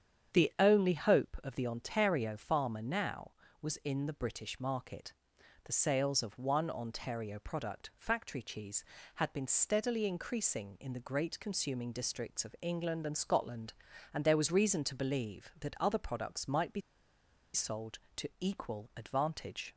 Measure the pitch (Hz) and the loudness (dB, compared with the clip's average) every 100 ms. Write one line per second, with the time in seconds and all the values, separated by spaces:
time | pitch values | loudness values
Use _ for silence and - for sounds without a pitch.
0 | _ _ _ 180 160 - 196 208 185 160 | _ _ _ 4 4 6 8 8 6 4
1 | - 170 - - 143 131 123 117 - 220 | 6 6 6 -6 -6 -2 -2 -2 -4 2
2 | 208 160 110 107 - 156 127 107 113 185 | 4 2 0 -4 0 0 2 -2 -2 -2
3 | 156 - - _ - _ 151 - 143 139 | -2 -6 -12 _ -20 _ -6 -4 -2 0
4 | 143 147 117 - 107 - 127 131 - 85 | -2 -2 -4 -4 -10 -6 -2 -2 -4 -12
5 | - _ _ _ - - - - 156 135 | -12 _ _ _ -20 -20 -4 0 2 4
6 | 139 139 107 - 131 147 165 - 117 - | 4 2 -2 -4 2 2 2 -2 -4 -6
7 | 135 117 107 101 - 156 110 - - _ | -4 -4 -4 -6 -6 -4 -4 -8 -14 _
8 | - 226 - 131 - - 104 - - - | -2 -2 -2 -8 -8 -10 -6 -8 -10 -20
9 | - - 156 147 131 - - 214 247 233 | -18 -4 -4 -2 -2 0 2 2 2 0
10 | 208 175 - 240 - - 101 98 135 123 | -2 -2 -4 -2 -2 -2 -6 -10 -6 -6
11 | - 139 165 - 214 196 - 127 120 117 | -2 -2 -2 -4 -6 -4 -2 -2 -4 -4
12 | - - 117 - 107 - 175 170 170 165 | -4 -4 -6 -6 -8 -6 -4 -2 -2 -2
13 | 156 151 - 180 104 120 110 - - - | -4 -4 2 2 2 -8 -10 -14 -20 -20
14 | - 147 151 156 147 180 208 180 139 127 | -6 0 4 6 6 4 4 2 -2 -2
15 | 135 139 110 95 - - 147 - 190 214 | 0 0 -2 -6 -14 -8 -8 0 0 0
16 | - 117 104 - - 143 170 202 - _ | -2 -4 -4 -6 0 0 0 -4 -8 _
17 | _ _ _ _ _ - - 110 113 - | _ _ _ _ _ -4 -2 -4 -6 -12
18 | _ - - _ 185 202 - 107 107 - | _ -8 -8 _ -4 -4 -6 -8 -8 -16
19 | 113 135 156 156 95 - - | -2 0 0 -2 -8 -8 -10